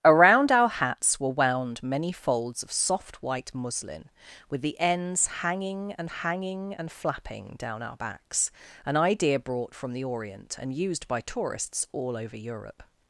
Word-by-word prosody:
Around 185 - +10
our 240 -1 +8
hats 140 - +2
were 135 -1 -1
wound 125 -2 +1
many 140 +7 -2
folds 120 -8 -2
of - - -18
soft 185 0 0
white 130 0 -5
muslin, 125 -2 -6 0.4
with 140 -2 -5
the 150 0 -2
ends 175 +1 +3
hanging 195 +3 -4
and 170 0 -8
hanging 190 +3 -4
and 165 -1 -9
flapping - - -7
down - - -7
our - - -9
backs - - -1 0.3
an 140 +2 0
idea 165 -4 +3
brought 125 -2 -6
from 135 -2 -8
the 130 +2 -6
Orient 110 -6 -7
and 130 +2 -6
used 175 +1 -3
by 120 -2 -2
tourists - - -3
all 125 -2 -4
over 110 0 -9
Europe. 110 -1 -11
145 Hz, 160 wpm, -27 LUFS, 125-180 Hz, 0.4 s, Around